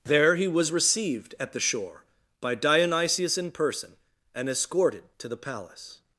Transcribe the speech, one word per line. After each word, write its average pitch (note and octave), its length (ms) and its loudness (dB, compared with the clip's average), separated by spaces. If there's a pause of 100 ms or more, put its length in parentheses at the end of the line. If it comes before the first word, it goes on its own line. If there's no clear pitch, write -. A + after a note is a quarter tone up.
There D3+ 320 4
he F#3+ 120 0
was E3 240 2
received E3 680 -2
at C3 140 -8
the B2 80 -6
shore F#2 440 -4 (360)
by B2 140 -2
Dionysius E3 800 2
in F3+ 160 -6
person, - 440 -4 (380)
and B2+ 140 -6
escorted C3+ 560 0 (140)
to A#2+ 100 -12
the A#2+ 80 -6
palace. - 640 -14 (180)